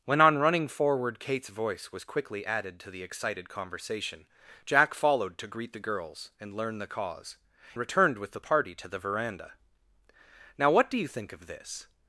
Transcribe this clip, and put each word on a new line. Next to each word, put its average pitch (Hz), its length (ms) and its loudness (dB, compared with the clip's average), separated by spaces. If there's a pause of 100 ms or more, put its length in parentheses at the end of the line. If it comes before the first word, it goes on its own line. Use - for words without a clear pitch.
When 143 140 4
on 156 200 8
running 156 280 2
forward 127 520 0
Kate's 131 300 -4
voice 104 420 -4
was 92 120 -10
quickly 104 420 -4
added 92 340 -4
to 98 120 -14
the 92 120 -10
excited 92 460 -6
conversation, 92 760 -6 (400)
Jack 147 280 6
followed 117 440 2
to 110 100 -12
greet 113 260 -8
the 110 60 -12
girls, 98 600 -6
and 104 160 -12
learn 110 240 -4
the 101 80 -6
cause, - 500 -8 (400)
returned 135 400 4
with 101 160 -10
the 107 80 -8
party 139 360 2
to - 120 -14
the 92 120 -6
veranda. 101 540 -4 (1040)
"Now 143 140 4
what 233 180 6
do 262 80 -2
you 185 100 0
think 107 260 -8
of 90 140 -16
this?" - 400 -12 (220)